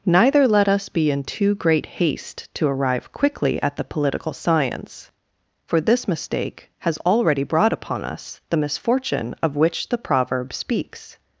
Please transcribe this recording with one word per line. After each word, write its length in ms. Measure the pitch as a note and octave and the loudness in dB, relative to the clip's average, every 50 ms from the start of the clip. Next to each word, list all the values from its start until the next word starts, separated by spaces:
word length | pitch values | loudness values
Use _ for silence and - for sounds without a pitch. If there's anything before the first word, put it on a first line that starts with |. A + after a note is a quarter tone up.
| _ | _
Neither 420 | F#3 E3+ F3+ A3 C4+ - - C#4 | 4 4 6 4 6 6 4 4
let 200 | A#3 G#3+ G#3 G3+ | 6 4 4 4
us 220 | G3+ G3 G3 - - | 4 2 0 -2 -4
be 220 | _ F3 D#3 D3+ | _ 0 2 2
in 120 | C#3 C#3+ C#3 | 0 0 -4
too 300 | - - - G3 G3+ G#3 | -6 -4 0 2 0 0
great 320 | G3+ - E3 D#3+ D3+ - | 2 2 2 2 2 0
haste 640 | - - - F3+ D#3 - - - - - - - - _ | -6 -4 -2 0 0 0 -4 -8 -14 -16 -16 -18 -16 _
to 120 | - E3 | -2 0
arrive 440 | C#3 C3+ C3 C#3 C3 B2+ B2 - - | 0 0 0 0 0 0 -2 -4 -10
quickly 500 | - - - C#4+ - - D3+ C3+ C3 - | -2 0 0 0 0 0 -2 0 0 0
at 140 | - C#3+ - | -2 -4 -4
the 80 | - C#3+ | -4 -10
political 500 | _ - D#3 D3 C#3 - - - D#3 C#3 | _ -4 0 0 0 -2 -2 -6 -6 -8
science; 800 | - - F3 E3 D#3 C#3+ B2+ - - - - - - - _ _ _ _ _ _ _ _ _ _ _ _ | -4 0 0 2 2 0 -2 -4 -8 -12 -14 -16 -20 -20 _ _ _ _ _ _ _ _ _ _ _ _
for 160 | _ - E3 | _ 0 0
this 280 | D#3 G3+ A#3+ B3 - | 4 2 2 2 2
mistake 640 | - E3+ - - - - B2 A2+ A#2+ - - - _ _ _ | -4 -4 -4 -4 -4 -4 -4 -4 -4 -8 -12 -20 _ _ _
has 180 | - F3 D#3 - - | -4 -4 -4 0 0
already 380 | F3 G3+ A#3+ A3+ E3+ D3 C3+ C#3 | 2 2 4 2 2 2 0 -2
brought 280 | C3+ D#3+ D#3+ G3 A3 | 0 2 2 2 2
upon 320 | - - - - C3 G#2+ C#2 | 0 -4 -6 -6 -6 -4 -4
us 380 | B1 - - - - - - _ _ | -6 -8 -8 -12 -16 -18 -18 _ _
the 80 | E3+ | 0
misfortune 760 | D#3 D3 D3 - - - A#3 B3 C4 B3+ - - - - A#2+ C3+ _ - | 0 0 -2 -4 -4 -2 0 0 0 0 -4 -4 -4 -4 -6 -6 _ -4
of 120 | D3+ C#3+ | -2 0
which 340 | C#3+ D#3 E3+ - - - _ | 2 0 0 0 -4 -4 _
the 100 | A#3+ A#3 | -4 -6
proverb 540 | - - D#3 C3 B2+ - C3+ B2+ B2+ C3 - | 0 0 0 0 2 0 -2 -4 -4 -6 -10
speaks. 680 | - - - A#3+ G3 - _ - - - - - _ _ _ _ _ | -12 -4 -2 -2 -2 -2 _ -12 -20 -20 -20 -20 _ _ _ _ _